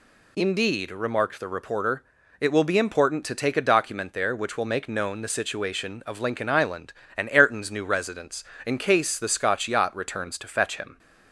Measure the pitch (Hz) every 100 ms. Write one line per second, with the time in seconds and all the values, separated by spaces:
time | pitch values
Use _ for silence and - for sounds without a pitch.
0 | _ _ _ - 190 185 214 117 92 95
1 | 113 113 107 - 95 92 - 110 104 131
2 | _ _ _ _ 147 156 156 190 160 -
3 | 139 151 - 123 143 143 131 110 - 101
4 | 92 101 95 120 107 - 113 113 113 107
5 | 104 101 110 - 110 107 98 92 98 107
6 | 113 104 123 120 117 147 123 87 85 -
7 | - - 104 143 143 110 95 104 95 98
8 | 90 87 85 - - - 117 127 - 185
9 | 151 - 110 - 110 98 - 117 92 95
10 | 92 - 87 - - - 101 - - -
11 | _ _ _